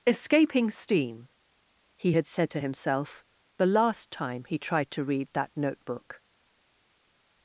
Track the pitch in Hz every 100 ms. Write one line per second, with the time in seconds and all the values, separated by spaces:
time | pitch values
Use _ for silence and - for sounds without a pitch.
0 | - 233 - 302 302 254 226 - - 196
1 | 127 113 123 _ _ _ _ _ _ _
2 | 185 165 156 - 165 156 143 - 156 135
3 | 147 - _ _ _ - 185 214 226 208
4 | - - 135 123 127 156 - 160 139 -
5 | 139 139 135 143 131 - 143 - - 120
6 | _ - _ _ _ _ _ _ _ _
7 | _ _ _ _